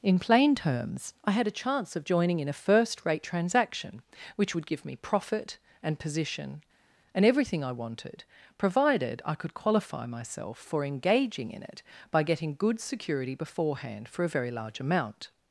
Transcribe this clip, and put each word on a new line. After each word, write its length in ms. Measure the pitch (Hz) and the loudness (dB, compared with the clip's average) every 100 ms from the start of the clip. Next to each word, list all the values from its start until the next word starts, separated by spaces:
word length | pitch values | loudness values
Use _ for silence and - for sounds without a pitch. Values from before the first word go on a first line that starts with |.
In 140 | 202 185 | 6 4
plain 380 | - 233 294 | 6 6 8
terms, 580 | 277 160 120 - - - _ | 4 2 0 -2 -8 -10 _
I 60 | - | 0
had 140 | 202 | 0
a 120 | 214 - | 0 -2
chance 380 | 247 277 175 | -2 -2 -4
of 100 | 170 | -8
joining 340 | 143 175 175 175 | 0 2 2 0
in 80 | 143 | -2
a 100 | 143 | -4
first 480 | - 214 226 - | 4 4 4 -2
rate 160 | 170 156 | -2 -2
transaction, 800 | - 175 170 247 220 - - 104 _ - - | -2 -2 2 2 0 -6 -10 -14 _ -20 -14
which 200 | - 202 | -2 -2
would 120 | 170 | -2
give 200 | 151 151 | -4 -6
me 100 | 143 | -6
profit, 640 | 131 - 202 - 214 - - _ _ | -12 -2 -2 0 -6 -6 -16 _ _
and 180 | 156 151 | -6 -4
position, 640 | 156 151 156 - 139 147 _ _ _ _ _ | -4 -4 -4 -6 -10 -14 _ _ _ _ _
and 120 | 190 208 | 4 4
everything 380 | 262 262 165 | 4 0 -2
I 80 | 131 | -4
wanted, 520 | 123 117 113 - - - - - _ | -6 -8 -10 -12 -16 -20 -20 -20 _
provided 680 | 196 220 294 233 123 117 - | 2 4 4 4 0 -4 -6
I 80 | |
could 200 | 156 - | -6 -6
qualify 520 | - - 214 - 143 120 | -2 2 2 2 -8 -8
myself 520 | 117 113 - 95 117 | -10 -10 -10 -10 -12
for 260 | - 156 | -4 -4
engaging 680 | 143 139 175 233 262 - 113 | -2 -2 4 4 2 -4 -10
in 100 | - | -10
it 200 | - - _ - - | -14 -18 _ -20 0
by 140 | 156 | 2
getting 320 | 156 160 160 143 | 2 0 -2 0
good 240 | 214 226 | 0 0
security 540 | - 247 - 143 127 | -6 -8 -4 -4 -4
beforehand 720 | 131 151 - 156 135 127 104 117 | -6 -8 -2 -2 -2 -8 -12 -10
for 160 | - | -4
a 80 | 175 | -2
very 200 | 143 123 | 0 -2
large 280 | 117 110 - | -6 -8 -6
amount. 520 | 135 180 113 - - _ _ | 0 0 0 -8 -18 _ _